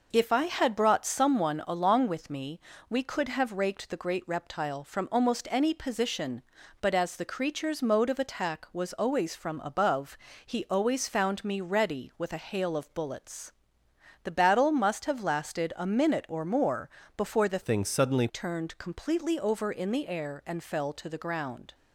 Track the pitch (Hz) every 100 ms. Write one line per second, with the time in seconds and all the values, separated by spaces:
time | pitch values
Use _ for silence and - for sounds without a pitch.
0 | _ 226 226 233 330 - 285 214 220 208
1 | - - 277 254 156 151 - 175 180 233
2 | 247 160 - 143 135 165 - - - 247
3 | 262 - 254 247 254 196 196 196 - 175
4 | 180 180 - 170 _ - 151 139 143 196
5 | 185 240 247 240 - 247 311 311 269 226
6 | 220 - 143 120 _ - - - 202 185
7 | 180 - 170 - 277 294 311 302 233 214
8 | 240 269 262 - 180 156 - 175 180 -
9 | 220 277 165 - 170 156 147 156 202 139
10 | 139 - - - - 233 - 190 220 262
11 | - 214 190 196 208 196 175 202 208 139
12 | - _ 170 160 - 196 185 156 143 -
13 | 147 131 - - - _ _ _ _ _
14 | - - - 165 180 208 294 302 202 214
15 | - 262 185 147 151 - 165 - 180 220
16 | 311 196 - 160 160 254 196 120 - -
17 | - - 208 226 202 190 - 107 101 -
18 | 131 131 117 - 175 170 165 - 180 170
19 | - 330 320 330 208 214 214 - 185 254
20 | 294 170 147 143 - 170 - 160 143 147
21 | 165 156 170 165 139 117 - - _